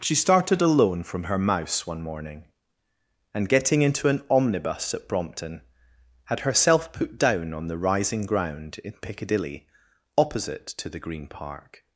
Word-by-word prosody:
She 155 - 0
started 185 +4 +4
alone 135 - +4
from 90 0 -8
her 95 +2 -2
mouse 95 -4 0
one 80 -1 -8
morning, 75 -1 -11 0.9
and 105 -2 -2
getting 135 +5 +4
into 140 +1 +2
an 140 0 +1
omnibus 130 -8 +1
at - - -13
Brompton 80 -1 -6 0.6
had - - -4
herself 165 +4 +4
put - - -6
down 80 -1 +1
on 80 +1 -8
the 85 0 -6
rising 100 +4 -1
ground 80 -7 -4
in - - -11
Piccadilly, 95 -9 -6 0.5
opposite - - 0
to - - -8
the - - -11
Green 80 -3 -10
Park. 75 0 -15
95 Hz, 150 wpm, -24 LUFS, -, 0.9 s, started